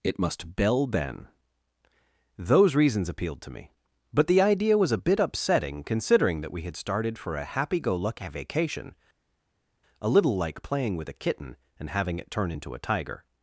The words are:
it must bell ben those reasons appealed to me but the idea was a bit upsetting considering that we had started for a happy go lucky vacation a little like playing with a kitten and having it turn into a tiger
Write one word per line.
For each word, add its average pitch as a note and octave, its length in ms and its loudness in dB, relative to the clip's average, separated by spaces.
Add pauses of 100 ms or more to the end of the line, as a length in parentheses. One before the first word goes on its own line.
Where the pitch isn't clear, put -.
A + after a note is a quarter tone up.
it F#2 140 0
must F2 380 -2
bell B2 320 4
ben C#2+ 400 -2 (1080)
those C3+ 380 6
reasons B2 340 4
appealed D#2+ 360 -6
to C2 80 -12
me G#1+ 200 -14 (400)
but D3+ 140 4
the F#3 160 6
idea G#3 360 4
was F3+ 140 2
a A2 60 2
bit F3+ 240 2
upsetting D2 640 0
considering A2 580 2
that D#2 120 -8
we E2 100 -6
had E2+ 140 -8
started A2+ 420 -4
for E2 160 -6
a C#2+ 100 -4
happy D3 360 -4
go G2 160 0
lucky F#2+ 320 -4
vacation F2+ 680 -6 (1080)
a A2 80 -2
little C#3+ 280 4
like E2 260 -4
playing B2 340 -2
with D#2 120 -6
a - 40 -12
kitten - 440 -6 (220)
and D#2 120 -8
having F2+ 300 -2
it - 100 -20
turn F#2+ 220 -2
into C#2+ 240 -8
a B1 40 -12
tiger D2 460 -6 (180)